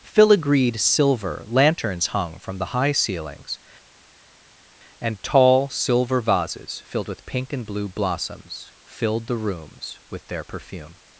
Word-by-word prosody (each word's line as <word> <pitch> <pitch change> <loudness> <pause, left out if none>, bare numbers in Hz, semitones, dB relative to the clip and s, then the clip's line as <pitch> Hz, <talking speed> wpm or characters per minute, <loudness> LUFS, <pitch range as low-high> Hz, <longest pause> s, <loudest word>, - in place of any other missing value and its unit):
Filigreed 145 - +5
silver 120 -3 +3
lanterns 120 - +3
hung 85 -5 -4
from 95 - -9
the 95 -1 -6
high 135 +3 +2
ceilings, 85 - -2 1.4
and 110 -4 -4
tall 130 -1 +5
silver 125 -1 +1
vases 115 - -2
filled - - -5
with - - -10
pink 130 +2 -5
and 125 -4 -5
blue 105 -1 -5
blossoms 95 - -5
filled 115 0 -3
the 120 - -2
rooms 95 -8 -7
with - - -11
their - - -6
perfume. - - -13
120 Hz, 130 wpm, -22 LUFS, 100-135 Hz, 1.4 s, Filigreed